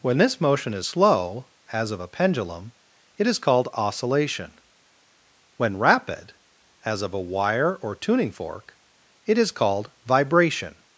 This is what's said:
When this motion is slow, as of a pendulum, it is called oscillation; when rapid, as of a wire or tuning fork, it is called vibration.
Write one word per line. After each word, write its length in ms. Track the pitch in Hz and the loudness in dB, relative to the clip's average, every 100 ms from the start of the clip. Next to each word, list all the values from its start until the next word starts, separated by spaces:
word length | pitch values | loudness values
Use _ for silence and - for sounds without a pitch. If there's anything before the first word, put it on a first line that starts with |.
When 160 | 131 131 | 0 2
this 240 | 240 - | 2 2
motion 320 | 151 139 127 | 0 2 -2
is 140 | 98 | -6
slow, 640 | - 170 208 120 90 110 - _ _ | -6 2 4 4 -2 -8 -14 _ _
as 180 | 110 110 | -4 -4
of 100 | 101 | -6
a 80 | 90 | -10
pendulum, 640 | - 185 143 90 85 104 _ _ _ _ - | 0 0 0 -4 -8 -14 _ _ _ _ -4
it 100 | 214 | -2
is 120 | 208 | 0
called 280 | - 127 123 | 2 2 2
oscillation; 880 | - 104 - 123 139 147 - 85 _ _ _ _ _ _ _ _ _ _ - | -2 -2 -2 -2 0 -2 -6 -10 _ _ _ _ _ _ _ _ _ _ -2
when 220 | 117 95 | -2 2
rapid, 560 | 131 247 - 78 - - _ _ _ _ | 4 4 0 -10 -12 -20 _ _ _ _
as 160 | 113 104 | -6 -4
of 140 | 101 | -4
a 60 | 98 | -4
wire 560 | 90 95 101 113 160 185 | -4 -2 0 0 0 -2
or 200 | 110 101 | -8 -6
tuning 340 | - 254 147 | -2 0 -2
fork, 480 | - 80 85 - _ _ _ _ _ | -6 -12 -12 -16 _ _ _ _ _
it 140 | - 226 | 0 2
is 140 | 220 | 0
called 400 | - 107 98 110 _ | 2 0 0 -6 _
vibration. 680 | 120 131 139 170 170 - 82 76 _ | 2 2 4 4 4 0 -10 -14 _